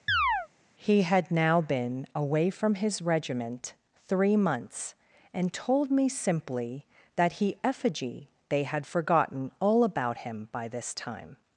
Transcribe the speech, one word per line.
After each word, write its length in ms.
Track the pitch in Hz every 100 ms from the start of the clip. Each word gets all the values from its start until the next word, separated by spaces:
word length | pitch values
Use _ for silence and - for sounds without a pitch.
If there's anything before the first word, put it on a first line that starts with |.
| - 1077 1077 831 659 _ _ _
He 240 | - 208
had 280 | 170 190 160
now 280 | 165 160 170
been 460 | 151 135 123 127 143
away 380 | 151 143 151 175
from 240 | - 214 196
his 260 | 214 196
regiment 720 | 170 165 151 123 117 123 - - _ _ -
three 280 | 190 196 214
months, 580 | 190 123 110 - - - _ _ _
and 180 | 180 180
told 400 | - - 277 277
me 160 | 269 269
simply 800 | - - 165 - 127 120 135 _ _ _ -
that 180 | 175
he 240 | - 202 -
effigy 680 | 240 262 240 151 127 117 139 _ _
they 160 | 143
had 220 | 135 151 143
forgotten 680 | 175 156 160 - 135 131 _
all 240 | 196 226
about 360 | 233 165 123 117
him 280 | 123 110 107
by 160 | 123 117
this 260 | 120 -
time. 440 | - - 101 - - _